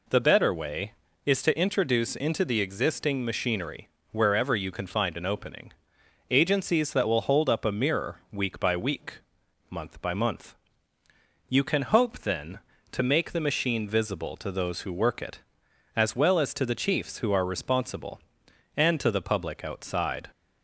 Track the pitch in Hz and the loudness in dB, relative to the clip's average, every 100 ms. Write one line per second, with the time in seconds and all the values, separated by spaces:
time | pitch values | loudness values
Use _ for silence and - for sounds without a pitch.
0 | _ 127 123 202 147 85 76 76 104 _ | _ 4 6 6 4 0 -4 -4 -6 _
1 | _ _ - 139 - 143 190 - 156 120 | _ _ 0 2 2 2 0 0 2 2
2 | 117 - 147 160 160 110 98 98 139 - | 0 -2 -2 -2 0 0 -2 0 -2 0
3 | 151 139 117 110 123 107 82 65 - _ | -2 -2 -2 -2 -2 -2 -4 -10 -18 _
4 | _ 110 107 104 135 113 95 92 95 110 | _ 2 4 4 2 0 0 -4 -2 0
5 | 92 82 90 104 78 - - - _ _ | 0 0 -2 -2 -6 -12 -18 -20 _ _
6 | _ _ _ 123 165 196 - 165 151 139 | _ _ _ 2 4 0 2 0 2 0
7 | 110 113 110 139 147 117 110 101 139 127 | 2 2 4 2 4 0 0 0 -2 -2
8 | 67 - _ 98 98 - 92 90 117 147 | -4 -10 _ -4 -4 0 0 2 -2 -4
9 | - - _ _ _ _ _ 90 78 - | -10 -16 _ _ _ _ _ -8 -8 -6
10 | 87 92 113 85 - - _ _ _ _ | -4 0 -2 -2 -14 -20 _ _ _ _
11 | _ _ _ _ _ 131 135 147 131 233 | _ _ _ _ _ 0 2 -2 4 4
12 | 247 - 107 85 78 98 _ _ _ - | 2 -2 -4 -4 -6 -14 _ _ _ -2
13 | 127 147 - 170 151 - 127 117 104 110 | 2 2 0 -2 -2 -2 -2 -2 0 0
14 | 110 87 80 76 101 92 87 87 98 90 | 0 -4 -6 -6 -4 -2 -2 -2 -6 0
15 | 87 - - - _ _ _ _ _ - | 0 0 -10 -12 _ _ _ _ _ 0
16 | 110 123 156 185 139 - 120 120 - 160 | 0 4 4 4 0 -2 -2 0 0 -2
17 | - - 110 98 92 92 - 127 123 80 | -4 -4 2 2 2 -4 0 -2 0 -8
18 | - - _ _ _ _ _ - 160 165 | -10 -12 _ _ _ _ _ 0 2 2
19 | 123 98 - 101 85 - 78 - - 90 | 2 0 0 -2 -2 -6 -8 -10 -4 -2
20 | 82 67 - _ _ _ | -2 -4 -10 _ _ _